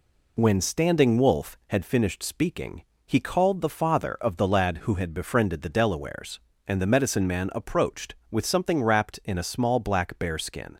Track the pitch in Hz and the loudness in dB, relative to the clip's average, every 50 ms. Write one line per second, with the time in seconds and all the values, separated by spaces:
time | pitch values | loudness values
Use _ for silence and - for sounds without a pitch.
0 | _ _ _ _ _ _ _ - 113 110 101 95 92 - - - 160 175 175 151 | _ _ _ _ _ _ _ 2 4 4 4 2 0 -2 -2 0 2 2 4 4
1 | 139 120 113 117 131 131 90 73 73 - - _ _ _ - 101 85 - - 123 | 4 4 6 4 4 4 4 2 -2 -8 -16 _ _ _ -4 -4 -2 0 0 2
2 | 113 92 - _ - - - _ 156 180 - - 67 55 50 - - _ _ _ | 2 0 -2 _ -10 -10 -4 _ -4 -2 -2 -8 -10 -10 -10 -14 -18 _ _ _
3 | _ - - 139 - - - 175 185 196 196 185 165 151 - - 160 165 160 - | _ 0 0 0 0 0 0 2 2 2 2 0 -4 -6 -2 -2 0 2 2 0
4 | - 62 - - - 117 87 - 104 92 101 98 92 90 85 80 - - 107 90 | 0 -4 -6 -2 -4 -4 0 0 0 2 4 2 2 2 -2 -4 -2 -2 -2 -2
5 | 98 85 78 90 90 - - 123 110 95 85 76 76 85 76 110 117 110 90 73 | -2 -4 -6 -8 -8 0 2 2 2 2 0 -4 -6 -2 0 2 2 2 0 -2
6 | 71 - - - - - - - _ _ _ _ _ - 98 92 92 98 120 139 | -6 -10 -10 -12 -14 -16 -16 -18 _ _ _ _ _ -4 -2 0 2 2 2 2
7 | 139 - - 107 95 92 87 90 92 98 - 117 - - - 175 135 - _ - | 2 2 0 0 0 0 0 -2 -4 -4 -6 -8 -10 -2 0 0 0 0 _ -10
8 | - - - - _ _ - 110 - - - 180 185 - 175 147 117 110 110 107 | -14 -14 -16 -20 _ _ -4 -4 -2 0 -2 0 0 0 0 2 4 4 4 4
9 | 107 - - - _ - 98 87 85 - - - 123 117 123 123 107 104 101 92 | 2 0 -8 -12 _ -4 -4 -4 -4 -6 -4 -2 0 0 0 0 0 0 0 0
10 | 85 - - _ 92 85 80 78 - - - 73 50 50 - | 0 -4 -6 _ -4 -4 -4 -6 -8 -10 -12 -12 -14 -12 -14